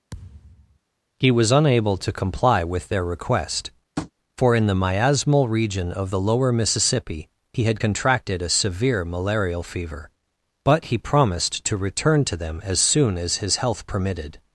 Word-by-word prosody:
He 130 - +4
was 120 -1 +3
unable 120 -8 +4
to 95 - -5
comply 100 +3 +1
with 90 +2 -6
their 100 -4 -2
request, 85 0 -3 0.7
for 125 -2 +3
in 115 -2 +2
the 100 -2 +1
miasmal 130 +9 +2
region 100 -5 -2
of 95 +1 -6
the 95 -2 -2
lower 120 +6 +1
Mississippi 95 -7 0 0.3
he 120 - -1
had 110 -2 0
contracted 105 -2 -1
a 85 - -5
severe 110 +3 +1
malarial 90 0 -3
fever; 85 -4 -10 0.5
but 150 +4 +4
he 120 -2 -2
promised 135 - 0
to 110 - 0
return 140 +10 +1
to 125 - -3
them 80 -1 -9
as 95 -3 -2
soon 125 - +4
as 85 0 -2
his - - +1
health - - -4
permitted. 95 -6 -6
100 Hz, 155 wpm, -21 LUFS, 90-125 Hz, 0.7 s, He